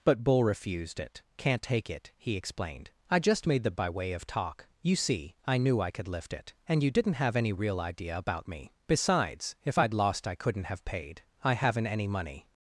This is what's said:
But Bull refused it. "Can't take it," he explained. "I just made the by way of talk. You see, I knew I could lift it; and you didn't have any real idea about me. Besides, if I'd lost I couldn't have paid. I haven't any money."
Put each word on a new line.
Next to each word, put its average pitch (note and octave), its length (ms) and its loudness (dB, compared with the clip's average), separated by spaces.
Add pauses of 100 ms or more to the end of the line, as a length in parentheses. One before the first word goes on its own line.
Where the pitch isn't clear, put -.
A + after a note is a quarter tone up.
But B2 200 4
Bull B2+ 200 6
refused F#2 560 0
it. - 220 -10 (160)
"Can't C3 240 0
take A#2 280 0
it," - 280 -10
he A2+ 180 -2
explained. E2+ 540 -6 (200)
"I F3+ 100 4
just G#3 280 2
made C3 180 4
the G2 140 0
by F2+ 160 -2
way F#2 220 -4
of E2+ 140 -6
talk. - 400 -6 (160)
You F#3 120 4
see, - 400 -2 (120)
I C3 120 2
knew B2+ 220 4
I F2+ 100 -2
could F#2 180 -8
lift E2+ 240 -6
it; - 200 -12 (160)
and D#3+ 120 4
you C#3+ 120 2
didn't G3+ 280 2
have A#2+ 140 2
any A2+ 180 2
real F#2+ 280 -2
idea E2+ 360 -6
about F2+ 300 -4
me. D#2 260 -12 (140)
Besides, - 760 0
if C#3+ 120 0
I'd A2 180 2
lost G2+ 340 0
I - 80 -4
couldn't G2 340 -4
have F#2 140 -6
paid. D#2+ 380 -8 (200)
I B2+ 120 2
haven't A2+ 340 0
any G#2 180 -2
money." E2 400 -6 (160)